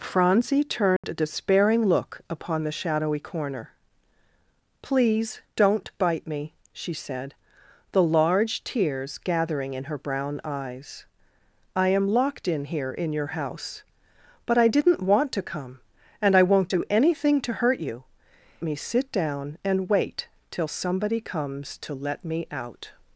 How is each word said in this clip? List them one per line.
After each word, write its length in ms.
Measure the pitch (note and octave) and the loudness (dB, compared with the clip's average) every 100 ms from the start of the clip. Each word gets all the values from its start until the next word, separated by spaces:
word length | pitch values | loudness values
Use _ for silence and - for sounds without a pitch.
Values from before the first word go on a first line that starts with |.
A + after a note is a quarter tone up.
Phronsie 640 | - F#3+ F3+ G3 - C#4 | 0 2 4 4 2 0
turned 420 | D4 - G3+ F#3 - | 0 0 2 2 -2
a 60 | |
despairing 720 | D#3+ D3+ - - F#3+ G#3 A3+ | -4 -4 -4 2 4 4 2
look 360 | G#3+ D3+ - - _ | 2 2 0 -16 _
upon 340 | E3 - D#3+ | -10 -4 -2
the 80 | D3+ | -2
shadowy 480 | D3+ E3+ D3+ D#3 D3+ | -4 -2 -2 -2 -4
corner. 500 | - E3 C#3+ C3+ D3 _ _ _ _ _ _ _ _ _ _ _ | -4 -6 -6 -6 -10 _ _ _ _ _ _ _ _ _ _ _
"Please 600 | - C4 A#3+ A3 A3 - _ | 0 2 4 2 -2 -8 _
don't 360 | - G3+ G#3 - _ | 2 2 2 -4 _
bite 280 | F3+ E3 - | -2 -2 -4
me," 260 | D3 D3+ _ _ | -6 -6 _ _
she 200 | - - | -12 -8
said, 400 | D#3 - B2+ C#3 _ _ _ - _ _ | -8 -8 -8 -8 _ _ _ -20 _ _
the 100 | F#3+ | 2
large 580 | E3+ D#3+ D#3+ F#3 A3 - | 4 4 4 4 0 -4
tears 520 | - B3+ E3 C3+ C#3 - | -6 -2 0 -2 -6 -6
gathering 540 | - E3+ E3 D3 C3+ | -2 0 0 -2 -4
in 120 | C3 | -6
her 120 | C3 D3+ | -6 -6
brown 440 | D3 C3+ C#3+ D3 | -4 -4 -2 -6
eyes. 640 | D3+ C#3+ C3+ B2+ C#3 - - _ _ _ _ _ _ | -6 -6 -6 -10 -14 -18 -20 _ _ _ _ _ _
"I 140 | F#3+ F#3 | 0 2
am 200 | G3 G3 | 2 2
locked 400 | A3+ C#4 - - | 2 0 -2 -4
in 160 | D#3 | -4
here 260 | C#3 D#3 C3 | -4 -4 -4
in 220 | - E3 | -4 -2
your 240 | D3+ D3 D#3+ | -2 -4 -4
house; 460 | C3+ D#3+ - - _ _ _ _ _ _ | -6 -8 -12 -16 _ _ _ _ _ _
but 120 | - A#3+ | 0 4
I 100 | A#3 | 4
didn't 360 | C4+ D#4+ D#4+ | 6 4 2
want 280 | F#3 G#3 C#4+ | 4 2 2
to 100 | - | -4
come, 360 | - D#3+ B2+ C3 _ _ _ _ | -6 -8 -10 -16 _ _ _ _
and 160 | G3+ | 4
I 80 | F#3+ | 6
won't 280 | F3+ G3 F3+ | 6 4 4
do 160 | F3+ - | -2 2
anything 520 | G#3 D4+ D#4+ D4 C#4+ | 4 4 4 2 2
to 120 | B3+ | 0
hurt 260 | A3 A#3+ C4 | 0 0 0
you 240 | C#3+ A#2 - _ _ _ _ _ | -4 -6 -12 _ _ _ _ _
me 120 | E3 | -6
sit 360 | D3 - A#3+ C4+ | -6 -2 -2 0
down 460 | G3 D#3 C#3+ C#3+ D3+ | -2 -2 -2 -6 -6
and 260 | G3 F#3+ F#3 | -2 0 2
wait 380 | G3+ B2+ - - _ _ | 2 2 -6 -14 _ _
till 160 | - D#3+ | -4 -4
somebody 540 | - F3+ F#3 G3+ A3+ | -4 -4 -2 -2 -4
comes 560 | - E3+ C#3+ C#3 C#3+ - | -4 -4 -4 -6 -10 -14
to 160 | - | -10
let 320 | C3+ C#3+ C#3+ | -6 -6 -6
me 220 | D#3+ E3 E3 | -4 -6 -4
out." 400 | C#3+ B2 - - - _ | -8 -8 -12 -18 -20 _